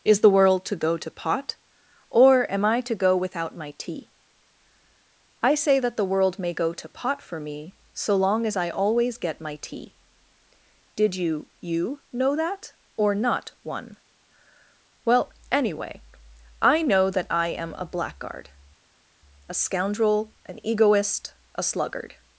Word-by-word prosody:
Is 215 -1 +5
the 215 - +9
world 190 -1 +5
to - - -3
go 165 +1 0
to - - -9
pot, 275 - -3 0.5
or 255 0 +7
am 200 +1 0
I 230 +3 +3
to 240 -2 -3
go 185 -2 +3
without 180 -3 -3
my 150 -3 -10
tea? - - -9 1.3
I - - +6
say 290 -2 +3
that 245 -2 -2
the 205 -4 -1
world 190 0 +1
may 175 -2 -3
go 165 0 -1
to - - -12
pot 280 +3 -4
for 165 - -9
me 150 +4 -10 0.2
so 205 - 0
long 200 +4 +2
as 210 -2 -2
I 175 -1 0
always 230 +6 0
get 165 -6 -5
my 155 -2 -7
tea. - - -12 1.0
Did 215 -3 +2
you 165 -4 -3
you 170 +11 -3
know 260 +3 +1
that, 365 +7 -4 0.2
or 210 -1 +3
not 230 +5 -1
one - - -9 1.1
Well, 245 +1 +3 0.2
anyway, 235 - -1 0.6
I 315 +4 +6
know 190 -10 +3
that 185 -2 -2
I 170 0 +1
am 165 -1 -6
a 180 - -7
blackguard, 170 - -7 1.0
a - - -9
scoundrel, 210 +3 0
an - - -13
egoist, 210 -2 +3 0.2
a - - -5
sluggard. - - -3
200 Hz, 155 wpm, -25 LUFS, 175-235 Hz, 1.3 s, the